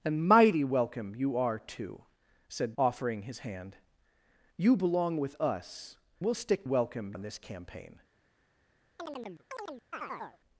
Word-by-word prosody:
"And 155 Hz, +1 st, -1 dB
mighty 215 Hz, -7 st, +9 dB
welcome 120 Hz, -6 st, -2 dB
you 135 Hz, 0 st, -2 dB
are, 120 Hz, -3 st, 0 dB
too," -, -, -12 dB, 0.4 s
said 115 Hz, -, -4 dB
Offering 120 Hz, -5 st, 0 dB
his 125 Hz, 0 st, -11 dB
hand. 95 Hz, -4 st, -11 dB, 0.8 s
"You 240 Hz, +9 st, +5 dB
belong 175 Hz, -3 st, 0 dB
with 140 Hz, 0 st, -4 dB
us, -, -, -5 dB, 0.3 s
we'll 235 Hz, +3 st, +1 dB
stick 220 Hz, -, -2 dB
welcome 120 Hz, -5 st, -2 dB
on 100 Hz, -, -12 dB
this 105 Hz, 0 st, -10 dB
campaign." 90 Hz, -2 st, -15 dB
130 Hz, 115 wpm, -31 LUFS, 110-170 Hz, 0.8 s, mighty